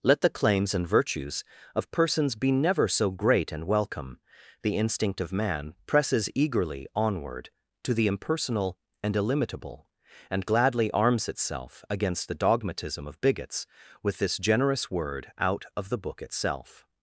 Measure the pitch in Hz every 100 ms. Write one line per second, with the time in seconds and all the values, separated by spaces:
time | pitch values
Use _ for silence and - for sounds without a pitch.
0 | 117 143 - - 117 98 98 92 85 110
1 | 139 - 71 - - - - - - -
2 | 165 - 143 110 135 135 160 180 110 -
3 | 104 95 107 113 80 78 82 107 104 -
4 | 67 60 _ - - _ 107 95 110 -
5 | 104 95 87 98 107 78 73 - - 147
6 | 143 120 101 127 151 120 85 69 - -
7 | 110 92 71 64 - _ _ _ - 117
8 | 107 98 - 160 - 110 92 - _ _
9 | 107 104 107 147 123 69 71 - _ _
10 | _ - - 98 95 110 131 120 110 -
11 | 113 120 - - - 69 64 - - 101
12 | 95 87 - 82 98 120 104 - 82 -
13 | 71 - 135 95 65 - - _ - -
14 | 101 - 95 - 98 110 139 135 - 90
15 | 76 69 - - 92 98 - - 95 120
16 | 80 - - - 90 69 - - _ _